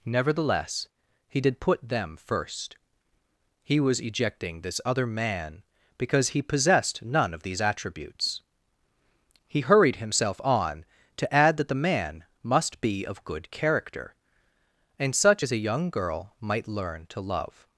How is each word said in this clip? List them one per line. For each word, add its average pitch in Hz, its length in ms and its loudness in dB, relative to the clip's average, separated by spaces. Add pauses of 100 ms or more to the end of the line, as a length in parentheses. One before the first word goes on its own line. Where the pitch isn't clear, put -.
Nevertheless 127 800 0 (420)
he 135 120 -2
did 131 180 2
put - 300 0
them 95 280 -4
first. - 600 -6 (840)
He 147 160 2
was 127 200 4
ejecting 107 640 -4
this 90 220 -6
other 127 220 0
man 101 560 -4 (360)
because 131 320 2
he 143 120 0
possessed 143 640 2
none 117 300 -2
of 82 100 -12
these 92 180 -6
attributes. - 800 -4 (1040)
He 151 140 -2
hurried 165 360 6
himself 107 460 -2
on 87 400 0 (340)
to - 160 -2
add 151 240 6
that 151 100 -2
the 139 80 -2
man 131 480 -2 (200)
must - 380 0
be 98 240 -2
of - 180 -8
good - 280 -8
character, - 640 -4 (840)
and 135 180 -2
such 202 300 4
as 127 80 -2
a 120 60 2
young 117 340 0
girl 87 500 -4
might 107 280 -2
learn 87 400 -6
to - 120 -8
love. 95 440 -6 (120)